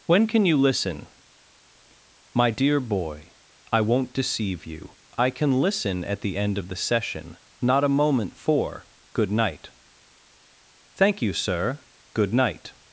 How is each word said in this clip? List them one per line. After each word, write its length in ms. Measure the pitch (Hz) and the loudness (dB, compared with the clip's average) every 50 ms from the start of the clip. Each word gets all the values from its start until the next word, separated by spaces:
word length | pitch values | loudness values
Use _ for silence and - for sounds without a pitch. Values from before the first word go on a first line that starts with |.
| _ | _
"When 220 | - 170 202 220 | 2 4 4 4
can 180 | 220 - 226 208 | 4 2 2 4
you 120 | 175 160 | 4 4
listen?" 500 | 139 135 135 131 - - 92 78 71 - - - - _ _ - _ _ _ _ _ _ _ _ _ _ _ - _ _ _ _ _ _ _ _ | 4 4 4 2 0 -2 -4 -6 -6 -12 -16 -20 -20 _ _ -20 _ _ _ _ _ _ _ _ _ _ _ -20 _ _ _ _ _ _ _ _
"My 180 | 120 120 120 | 2 2 2
dear 320 | 110 113 135 143 147 143 | 2 0 0 2 2 0
boy! 520 | 127 113 107 95 85 78 76 76 76 - _ _ _ _ _ _ _ - | 0 -2 -2 -2 -2 -4 -8 -10 -14 -20 _ _ _ _ _ _ _ 0
I 80 | - 113 | 0 2
won't 320 | 110 107 120 131 131 123 | 2 2 2 0 0 -2
deceive 520 | - 135 127 - - - 110 98 90 82 - | -4 -4 -4 -4 -4 -4 -4 -4 -4 -6 -8
you. 320 | 82 78 78 - - - _ _ _ - - | -12 -12 -12 -12 -16 -20 _ _ _ -2 -2
I 120 | 123 131 | -2 -2
can 300 | 131 - 151 143 131 127 | 0 0 0 2 2 2
listen 440 | 147 190 208 - - 104 92 90 87 | 2 0 -2 -2 -4 -2 -2 -2 -2
at 160 | - 101 - | -4 -4 -4
the 160 | - 101 80 | -4 -4 -2
end 220 | 95 104 104 101 | 0 -2 0 -2
of 120 | 98 90 92 | -2 -4 -6
the 80 | 92 | -8
session, 600 | - - - 120 117 - - - - - 76 - - _ - - _ | -8 -2 -2 -2 -2 -2 -4 -8 -10 -10 -12 -18 -18 _ -20 -8 _
not 220 | 123 123 131 139 143 | 0 2 2 2 2
a 40 | 139 | 2
moment 480 | 139 139 147 151 143 120 107 - - | 2 2 2 2 2 0 0 -4 -8
for. 500 | - - - 156 135 92 78 82 - - - _ _ _ _ | -6 -2 0 0 0 0 -2 -6 -10 -16 -20 _ _ _ _
Good 180 | _ - 110 92 | _ -2 0 0
night." 400 | 104 113 113 95 78 - - - - _ _ _ _ _ _ _ _ _ _ _ _ _ _ _ _ _ _ _ _ _ _ _ _ | 2 0 0 0 -2 -8 -18 -20 -20 _ _ _ _ _ _ _ _ _ _ _ _ _ _ _ _ _ _ _ _ _ _ _ _
"Thank 280 | - 190 208 202 - | 2 2 2 2 0
you, 100 | 127 104 | -2 -2
sir. 520 | 90 - - - 90 85 92 113 139 147 - _ _ _ _ _ | -2 -2 -2 -2 -2 0 0 -2 -4 -6 -14 _ _ _ _ _
Good 220 | _ 113 104 95 104 | _ 0 0 2 2
night." 400 | 127 131 104 - - _ - - - _ _ | 0 0 0 -2 -6 _ -20 -20 -20 _ _